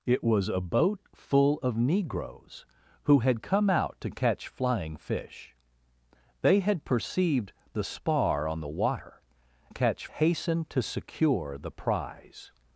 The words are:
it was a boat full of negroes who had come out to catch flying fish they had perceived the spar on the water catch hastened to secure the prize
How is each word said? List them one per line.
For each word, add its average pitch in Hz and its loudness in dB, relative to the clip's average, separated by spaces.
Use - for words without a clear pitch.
it 123 2
was 107 2
a 95 0
boat 131 0
full 139 2
of 120 -2
negroes 113 -2
who 147 6
had 120 0
come 202 2
out 139 0
to 107 -4
catch 110 -2
flying 95 -2
fish - -8
they 180 6
had 185 0
perceived 135 0
the 107 -2
spar 90 0
on 80 -2
the 76 -6
water 101 -4
catch - -2
hastened 165 -2
to 123 0
secure 82 -2
the 80 -8
prize - -6